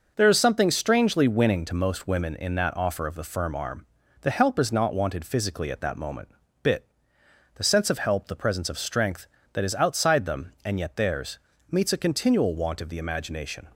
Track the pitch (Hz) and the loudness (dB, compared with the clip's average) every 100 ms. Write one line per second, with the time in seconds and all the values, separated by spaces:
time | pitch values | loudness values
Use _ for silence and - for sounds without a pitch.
0 | _ - 214 196 240 220 190 - - 233 | _ 4 6 6 4 4 2 2 2 4
1 | 226 170 131 107 117 92 80 87 95 92 | 4 4 4 4 4 2 0 0 0 -2
2 | - 92 82 78 92 90 87 - 90 85 | -2 -2 -2 -4 -4 -2 -2 0 -4 -2
3 | 78 80 78 95 85 71 67 65 - _ | -6 -6 -8 -4 -4 -4 -8 -10 -16 _
4 | _ _ 139 - 269 247 117 110 113 95 | _ _ -4 2 2 2 0 2 0 0
5 | 98 92 80 127 98 - 76 65 73 - | -2 -2 -2 -2 -2 -6 -6 -4 -6 -4
6 | 76 65 - _ _ _ 147 98 _ _ | -8 -8 -14 _ _ _ 0 0 _ _
7 | _ _ _ _ _ - - 208 202 - | _ _ _ _ _ -4 2 2 2 -2
8 | 113 98 - 82 113 92 87 80 - 123 | 0 -2 -2 -4 -2 -2 -4 -6 -4 0
9 | 104 87 - _ _ - 98 101 165 - | 0 -4 -14 _ _ -4 -2 0 0 2
10 | 165 156 85 71 85 _ 104 98 85 - | 2 2 0 -6 -8 _ -4 -2 -4 -2
11 | 104 71 - - _ _ _ 180 196 190 | 0 0 -6 -14 _ _ _ -2 0 0
12 | 175 143 247 233 107 82 82 80 80 82 | -2 0 2 2 2 0 -2 -4 -6 -6
13 | 80 82 78 78 73 - - | -4 -6 -6 -8 -8 -12 -16